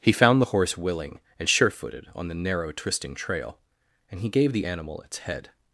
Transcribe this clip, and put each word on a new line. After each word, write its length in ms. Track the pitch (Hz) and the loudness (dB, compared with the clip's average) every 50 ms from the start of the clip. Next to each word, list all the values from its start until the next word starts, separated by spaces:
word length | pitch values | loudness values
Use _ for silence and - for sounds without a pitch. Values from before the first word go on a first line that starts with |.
He 100 | - 113 | 6 4
found 320 | 101 - 127 120 127 135 | 6 8 6 6 8 6
the 120 | 127 - | 4 2
horse 260 | - 98 90 - - | 2 0 0 0 -2
willing 420 | 92 85 90 87 82 76 69 - - _ _ _ _ | -4 -4 -4 -2 -4 -6 -10 -12 -18 _ _ _ _
and 100 | 90 - | -2 0
sure 220 | - - 127 104 | 4 4 4 2
footed 360 | - - - 57 - - - - - | 2 -4 -12 -10 -10 -12 -16 -14 -12
on 140 | - 87 | -8 -8
the 80 | 85 82 | -6 -6
narrow, 360 | 85 87 95 95 87 82 78 | -4 -2 -2 -2 -2 -4 -6
twisting 440 | 76 - - 101 - - - 69 69 | -8 -6 -4 -4 -4 -4 -4 -8 -10
trail, 420 | - - - 95 78 62 - - _ _ _ _ _ _ _ _ _ _ _ | -8 -6 -4 -4 -4 -4 -8 -12 _ _ _ _ _ _ _ _ _ _ _
and 100 | - 90 | -8 -6
he 80 | 104 113 | -6 0
gave 240 | - 135 143 139 123 | 2 4 2 4 2
the 140 | 107 76 | 0 -2
animal 360 | 87 90 85 80 76 76 - | -2 -4 -6 -6 -10 -10 -12
its 160 | - _ - - | -12 _ -14 -10
head. 320 | - - 78 65 - - _ _ _ _ | -6 -6 -8 -8 -8 -16 _ _ _ _